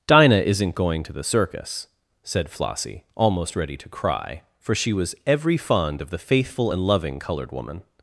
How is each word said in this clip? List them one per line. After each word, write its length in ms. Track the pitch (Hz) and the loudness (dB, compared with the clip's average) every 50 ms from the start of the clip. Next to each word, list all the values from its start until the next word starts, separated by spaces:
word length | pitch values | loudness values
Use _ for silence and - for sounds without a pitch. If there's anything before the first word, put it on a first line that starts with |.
| _ | _
"Dinah 320 | - 151 151 156 135 110 98 | 8 8 8 10 8 8 6
isn't 360 | - 92 101 98 104 90 80 | 6 4 2 2 0 -2 0
going 280 | - 92 87 82 80 80 | 0 0 0 0 0 -4
to 100 | - 76 | -6 -8
the 100 | 71 71 | -8 -6
circus," 640 | - - 113 98 - - 82 - - - - - _ _ _ _ _ _ _ _ | 0 2 2 0 0 -4 -12 -10 -10 -12 -12 -12 _ _ _ _ _ _ _ _
said 260 | - - 92 82 76 | -4 -4 -4 -4 -4
Flossie, 540 | - - 69 50 - - - 58 50 - _ _ _ | -4 -6 -4 -4 -4 -8 -8 -10 -10 -14 _ _ _
almost 400 | - 110 110 95 87 85 - - | 0 2 2 2 0 -4 -4 -4
ready 220 | 92 80 71 69 | -4 -4 -4 -6
to 120 | 69 - - | -12 -14 -16
cry, 540 | - - - 92 69 50 50 - 64 82 _ _ _ _ | -10 -4 -2 -2 -2 -2 -6 -8 -12 -14 _ _ _ _
for 160 | _ - 110 | _ -2 -2
she 180 | - - 117 107 | 0 0 -2 0
was 220 | 95 90 87 - _ _ | 0 -2 -4 -6 _ _
every 320 | 135 147 147 156 165 170 | 0 0 2 2 0 -2
fond 440 | 156 - - 120 95 82 76 73 73 | -2 0 0 0 2 2 -2 -4 -6
of 80 | 76 69 | -6 -8
the 80 | 85 | -8
faithful 540 | 85 - - 135 131 131 - - - 120 104 | -10 -2 0 2 2 2 -2 -4 -2 -2 0
and 160 | - 92 92 | 0 0 2
loving 340 | 98 101 92 80 76 67 69 | 2 2 2 0 -4 -6 -6
colored 320 | - - 87 71 64 58 | -6 -6 -6 -6 -6 -8
woman. 320 | 62 64 58 60 78 87 - _ _ _ | -8 -10 -10 -10 -12 -14 -14 _ _ _